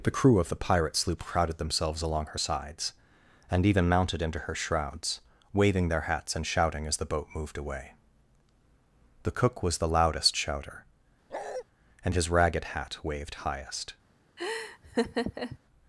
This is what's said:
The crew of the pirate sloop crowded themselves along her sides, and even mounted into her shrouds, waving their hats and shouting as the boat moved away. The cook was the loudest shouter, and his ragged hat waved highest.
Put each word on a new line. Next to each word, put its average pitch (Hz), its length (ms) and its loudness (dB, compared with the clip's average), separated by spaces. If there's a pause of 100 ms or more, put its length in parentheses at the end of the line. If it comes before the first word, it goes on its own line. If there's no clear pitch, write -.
The - 80 2
crew 123 280 6
of 82 100 0
the - 60 -2
pirate 82 400 2
sloop - 280 -2
crowded 82 360 0
themselves 78 420 -2
along 78 260 -2
her - 120 -8
sides, 73 560 -6 (580)
and 90 140 4
even 92 240 6
mounted 87 320 2
into 80 180 -2
her 78 160 -6
shrouds, 78 640 -4 (340)
waving 95 360 6
their 80 180 0
hats 78 280 -2
and 82 120 -2
shouting 76 400 2
as 76 100 -2
the 80 80 -4
boat 76 300 -4
moved 78 220 -6
away. 71 380 -8 (1300)
The - 80 0
cook - 300 0
was 87 180 0
the 85 80 0
loudest 80 480 4
shouter, - 500 -6 (1160)
and 87 120 -2
his 85 140 2
ragged 85 360 4
hat - 380 -8
waved 73 320 -6
highest. - 580 -8 (2000)